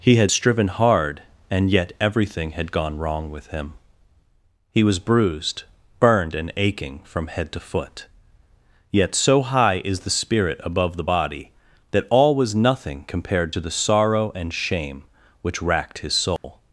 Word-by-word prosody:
He 125 -1 +7
had 105 -5 +4
striven 115 +1 +3
hard, 90 -8 +2 0.3
and 95 0 +1
yet 90 -4 +2
everything 105 -6 -1
had 85 0 -6
gone 75 -3 -3
wrong 80 -1 -5
with 75 -1 -14
him. 75 0 -9 1.0
He 110 - +3
was 100 -4 +2
bruised, 100 -7 0 0.3
burned 105 -10 +4
and 80 0 -6
aching 95 -9 -2
from - - -7
head - - -7
to - - -8
foot. - - -7 0.9
Yet - - +2
so 135 +1 +5
high 130 -8 +2
is 95 -2 -3
the - - 0
spirit 105 -7 0
above 85 0 -2
the 85 0 -4
body 90 -1 -2 0.4
that - - +1
all 140 +5 +6
was 125 -6 0
nothing 110 - 0
compared 90 -3 -2
to 95 - -3
the 85 -1 -8
sorrow 110 +3 +2
and 85 -2 -7
shame 75 -5 -4 0.4
which - - -5
racked - - -1
his - - -4
soul. - - -1
95 Hz, 160 wpm, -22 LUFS, 80-110 Hz, 1.0 s, He